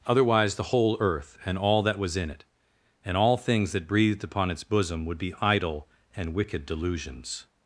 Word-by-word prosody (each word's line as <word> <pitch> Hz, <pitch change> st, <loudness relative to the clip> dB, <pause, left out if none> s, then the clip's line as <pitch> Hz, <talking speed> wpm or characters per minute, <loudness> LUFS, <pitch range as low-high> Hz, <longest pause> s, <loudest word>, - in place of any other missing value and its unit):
Otherwise 115 Hz, -5 st, +4 dB
the -, -, -6 dB
whole 115 Hz, -3 st, +3 dB
earth 80 Hz, -9 st, -1 dB
and 90 Hz, +1 st, -3 dB
all 105 Hz, +2 st, +4 dB
that 105 Hz, -1 st, +1 dB
was 95 Hz, -2 st, -3 dB
in 85 Hz, -5 st, -2 dB
it 75 Hz, -, -14 dB, 0.6 s
and 90 Hz, -, -3 dB
all 115 Hz, +5 st, +5 dB
things 120 Hz, -5 st, 0 dB
that 95 Hz, -6 st, -3 dB
breathed 105 Hz, +1 st, +3 dB
upon 95 Hz, -2 st, -1 dB
its 85 Hz, -, -7 dB
bosom 85 Hz, -7 st, -1 dB
would 85 Hz, 0 st, -6 dB
be 95 Hz, 0 st, -5 dB
idle 90 Hz, -8 st, +1 dB, 0.3 s
and 80 Hz, -1 st, -6 dB
wicked 105 Hz, -8 st, -3 dB
delusions. 80 Hz, -7 st, -6 dB
100 Hz, 190 wpm, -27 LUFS, 85-105 Hz, 0.6 s, all